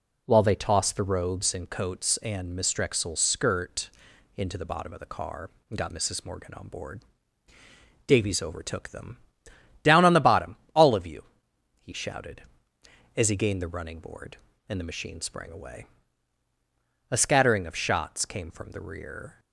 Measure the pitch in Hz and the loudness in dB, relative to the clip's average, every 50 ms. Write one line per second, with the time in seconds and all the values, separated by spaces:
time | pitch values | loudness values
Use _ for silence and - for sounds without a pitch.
0 | _ _ _ _ _ - 117 110 98 110 95 - - - 104 98 - - - - | _ _ _ _ _ 6 6 6 8 6 2 2 2 2 2 4 2 0 -2 -2
1 | 101 92 98 90 87 90 95 95 98 - - 92 87 - - - 101 90 92 - | -2 0 0 0 0 -2 -2 -2 -2 -2 -2 -4 -8 -8 -6 -6 -6 -6 -6 -4
2 | - - - - - 117 104 92 90 87 90 90 90 - - - 95 85 - - | -2 -2 -2 -2 -2 -6 -6 -6 -6 -6 -6 -2 -2 -2 -2 -2 -4 -2 -2 -4
3 | - 87 78 - - - - - - 120 95 90 90 - _ - - - _ - | -4 -4 -2 0 0 0 0 2 2 2 2 0 -4 -6 _ -8 -8 -8 _ -20
4 | - - - _ _ _ _ - 101 90 87 87 87 85 85 82 82 - - - | -20 -20 -20 _ _ _ _ -4 -4 -4 -4 -6 -6 -6 -6 -6 -6 -10 -12 -14
5 | - _ - - 82 80 - 73 85 - _ _ _ _ 113 95 87 87 85 80 | -14 _ -8 -8 -8 -8 -8 -10 -12 -14 _ _ _ _ -6 -6 -4 -6 -4 -6
6 | - - - - _ 87 90 87 - - - 92 95 98 - 90 85 71 - - | -6 -6 -6 -8 _ -10 -12 -12 -12 -16 -16 -14 -14 -12 -12 -12 -12 -12 -12 -14
7 | _ _ _ _ _ _ _ _ _ _ - - - - - - - _ _ _ | _ _ _ _ _ _ _ _ _ _ -20 -20 -20 -20 -20 -20 -20 _ _ _
8 | _ - 143 120 98 101 95 - - 80 - - - - - 98 _ - - - | _ 4 4 4 4 2 -2 -4 -4 -6 -8 -10 -8 -8 -8 -8 _ -12 -14 -14
9 | - - - - - _ _ _ _ - - - _ _ _ _ _ 151 156 170 | -14 -14 -16 -18 -20 _ _ _ _ -20 -20 -20 _ _ _ _ _ 6 8 8
10 | 180 175 170 160 131 123 110 92 82 90 - _ _ _ _ 156 160 143 113 98 | 8 8 6 8 6 6 6 6 2 -2 -14 _ _ _ _ 8 8 8 8 4
11 | 87 85 73 - - _ _ _ _ _ _ _ _ _ _ _ _ - - - | -2 -6 -12 -14 -16 _ _ _ _ _ _ _ _ _ _ _ _ -14 -12 -8
12 | - - 98 - - - - - - - _ _ _ _ _ _ _ - - - | -8 -8 -8 -10 -12 -12 -16 -16 -20 -20 _ _ _ _ _ _ _ -20 -20 -20
13 | _ _ _ - 117 101 107 98 113 104 98 92 87 82 85 87 82 80 80 82 | _ _ _ 0 2 2 2 2 2 0 0 -2 -4 -6 -6 -8 -8 -8 -12 -14
14 | - - - - - - - - _ _ _ _ _ - 107 92 85 82 - - | -14 -14 -14 -14 -14 -16 -16 -20 _ _ _ _ _ -8 -6 -6 -6 -6 -8 -8
15 | - - 82 82 - - - 87 85 85 82 87 69 62 60 - - _ _ _ | -10 -10 -10 -10 -10 -10 -10 -12 -14 -12 -14 -14 -14 -14 -14 -16 -18 _ _ _
16 | _ _ _ _ _ _ _ _ _ _ _ _ _ _ _ _ _ _ _ _ | _ _ _ _ _ _ _ _ _ _ _ _ _ _ _ _ _ _ _ _
17 | _ _ 131 - - - 151 135 131 127 110 101 90 80 - - - - 104 85 | _ _ 0 0 2 4 4 6 6 6 4 2 -2 -6 -6 -6 0 0 0 0
18 | 76 - _ - - _ - 107 82 82 - - - - - - 92 90 90 82 | 0 -4 _ -6 -6 _ -6 -10 -10 -10 -12 -14 -16 -12 -12 -12 -12 -10 -12 -12
19 | - - - - - - - _ _ _ | -12 -12 -12 -12 -14 -14 -16 _ _ _